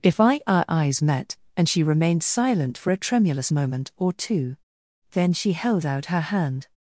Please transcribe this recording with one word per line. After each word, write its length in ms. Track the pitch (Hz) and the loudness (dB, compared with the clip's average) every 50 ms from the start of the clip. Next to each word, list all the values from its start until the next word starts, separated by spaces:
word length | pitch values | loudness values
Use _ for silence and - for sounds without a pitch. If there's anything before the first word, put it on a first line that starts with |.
| - | 4
If 160 | 185 - - | 2 4 6
I 200 | 220 220 - 294 - | 4 4 4 2 0
our 180 | - 190 175 - | 0 2 2 2
eyes 320 | - 170 160 151 143 131 - 151 | 0 0 0 0 0 0 0 0
met, 340 | 151 143 131 - - - _ - - _ | 0 0 0 -4 -8 -16 _ -20 -8 _
and 140 | - 170 - | 0 0 2
she 140 | - 175 156 | 2 2 2
remained 400 | 156 151 156 165 170 170 165 - | 2 2 2 2 2 2 0 -2
silent 520 | - - 240 240 262 240 175 139 127 120 | -2 -2 0 0 0 0 0 -2 -2 -6
for 160 | - - 180 | -6 -2 -4
a 60 | 185 | -2
tremulous 560 | - - - 247 240 208 170 139 139 131 - | -2 -2 -2 0 2 2 2 2 -2 -2 -2
moment 400 | 156 147 139 131 131 127 131 - _ | 0 0 0 0 -2 -4 -6 -8 _
or 160 | _ 185 185 | _ -2 -2
two; 420 | 180 - - - 226 165 131 123 135 _ _ _ _ _ _ _ _ _ _ _ | -2 -4 -6 -4 -2 -2 -2 -4 -8 _ _ _ _ _ _ _ _ _ _ _
then 220 | - 185 180 180 | -2 0 2 2
she 200 | 170 - - 214 | 0 0 0 -2
held 320 | 175 165 - 240 220 180 156 | -2 0 0 0 0 0 0
out 200 | 147 139 135 - | -2 -4 -4 -4
her 160 | - 180 175 | -2 -2 -2
hand. 480 | 156 151 208 196 160 139 131 135 139 _ _ _ _ | -2 -2 -2 -2 -2 -2 -4 -6 -10 _ _ _ _